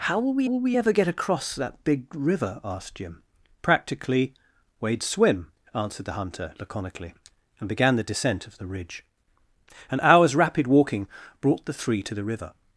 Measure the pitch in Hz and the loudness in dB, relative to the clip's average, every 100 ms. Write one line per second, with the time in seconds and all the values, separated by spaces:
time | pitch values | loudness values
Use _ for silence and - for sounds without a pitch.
0 | - 185 262 269 262 254 254 247 226 214 | 0 0 0 0 0 0 0 2 2 2
1 | 180 170 - 170 - - 127 - - 143 | 2 -2 -2 -2 -2 -6 -8 -4 0 0
2 | 127 160 139 185 104 107 104 90 - - | -2 -4 -2 0 -2 -6 -8 -8 -10 -12
3 | 90 82 _ _ _ _ - 160 - 135 | -12 -12 _ _ _ _ 2 2 2 -8
4 | - 131 131 _ _ _ _ _ 110 113 | 0 0 0 _ _ _ _ _ -4 -2
5 | - - 214 98 82 _ _ 117 104 - | -4 2 2 2 -6 _ _ -6 -6 -6
6 | 101 101 92 - 85 - 98 110 92 - | -8 -6 -6 -8 -12 -12 -10 -8 -8 -10
7 | 85 - - _ _ _ 101 110 127 120 | -14 -14 -20 _ _ _ -8 0 2 2
8 | 104 104 - 92 - - 92 95 87 - | -2 -2 -2 -2 -8 -14 -10 -10 -10 -16
9 | _ _ _ _ _ _ _ - - 135 | _ _ _ _ _ _ _ -20 -6 0
10 | 156 170 165 139 165 165 123 143 143 107 | 6 8 8 4 2 2 4 6 6 -2
11 | 98 - - _ 139 147 - 139 - 110 | -6 -14 -20 _ 0 0 -4 -6 -2 -2
12 | - 104 101 113 80 _ _ | -2 -6 -6 -6 -10 _ _